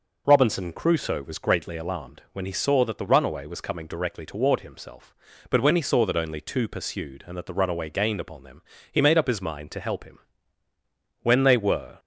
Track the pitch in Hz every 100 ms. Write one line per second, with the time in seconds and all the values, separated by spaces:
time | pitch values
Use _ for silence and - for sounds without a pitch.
0 | _ _ - 143 120 - 90 - 165 165
1 | - 78 71 80 - 90 82 82 85 87
2 | 69 - _ 98 95 92 - 139 113 107
3 | 98 139 120 76 73 85 - 87 80 85
4 | 87 - 80 104 135 131 76 73 - 62
5 | - _ _ - - 120 131 175 - 127
6 | 104 85 82 78 - 131 113 92 - 101
7 | 76 67 - 90 - 90 92 85 80 90
8 | 110 101 82 73 67 67 _ - - 143
9 | 143 165 - 104 90 73 76 95 113 101
10 | - - _ _ _ _ _ _ _ _
11 | _ _ 117 127 135 123 101 78 64 -